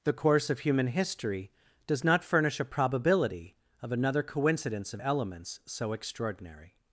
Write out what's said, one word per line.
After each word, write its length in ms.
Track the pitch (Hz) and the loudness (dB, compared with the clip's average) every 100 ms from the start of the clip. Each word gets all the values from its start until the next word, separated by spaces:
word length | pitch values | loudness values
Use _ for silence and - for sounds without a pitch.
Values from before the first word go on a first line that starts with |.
The 100 | - | -2
course 360 | 135 156 147 - | 0 4 4 2
of 100 | 131 | -2
human 280 | 151 135 127 | 2 2 2
history 640 | 139 185 - 117 98 98 _ _ _ | 0 -4 -4 -4 -4 -8 _ _ _
does 180 | - 139 | -4 0
not 200 | 165 170 | 4 2
furnish 360 | - 165 151 - | 4 2 2 0
a 60 | |
probability 880 | 131 - 131 131 156 190 120 90 85 _ _ _ | -4 0 2 4 4 4 2 -2 -12 _ _ _
of 100 | 117 | -4
another 320 | 120 135 143 | 0 2 0
coincidence 680 | 143 147 147 160 127 107 98 | 0 0 2 2 -2 -6 -6
of 80 | 104 | -6
elements 580 | 131 143 104 87 90 - | -2 -2 -2 -8 -14 -16
so 260 | - - 110 | -16 -6 -4
extraordinary. 880 | 110 - - 113 95 87 78 82 _ _ | -4 -8 -6 -6 -6 -14 -16 -20 _ _